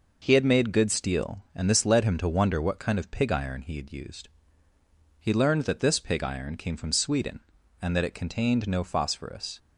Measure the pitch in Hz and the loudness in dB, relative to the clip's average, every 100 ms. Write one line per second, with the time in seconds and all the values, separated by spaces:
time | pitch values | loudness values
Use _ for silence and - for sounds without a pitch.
0 | _ _ - 135 135 127 120 107 110 - | _ _ 4 6 6 4 4 2 2 0
1 | 98 85 - 98 - - 92 110 104 113 | 0 -2 -2 -10 -14 -2 2 2 4 4
2 | 107 82 87 85 101 82 85 - - 101 | 4 0 0 2 2 2 -2 -2 -2 -4
3 | - - 127 76 67 64 - 76 67 73 | -4 -4 0 0 -2 -8 -8 -10 -10 -12
4 | - - - _ _ _ _ _ _ _ | -12 -16 -20 _ _ _ _ _ _ _
5 | _ _ - 107 139 156 131 87 135 - | _ _ -2 2 2 2 -2 0 0 0
6 | - 82 67 67 69 - 90 80 80 - | -2 -2 -2 -6 -8 -8 -6 -6 -4 -4
7 | - 143 - - _ _ _ _ 87 87 | -2 -2 -4 -10 _ _ _ _ -2 0
8 | 85 - 87 - 120 123 101 92 87 85 | 0 -4 -8 -2 0 0 0 -2 -2 -2
9 | 71 - - - - - _ | -2 -6 -10 -12 -12 -14 _